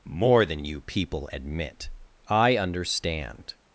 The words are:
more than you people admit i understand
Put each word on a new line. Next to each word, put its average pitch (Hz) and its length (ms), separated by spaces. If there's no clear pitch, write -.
more 110 420
than 78 200
you 73 160
people 78 480
admit 73 600
i 117 300
understand 87 960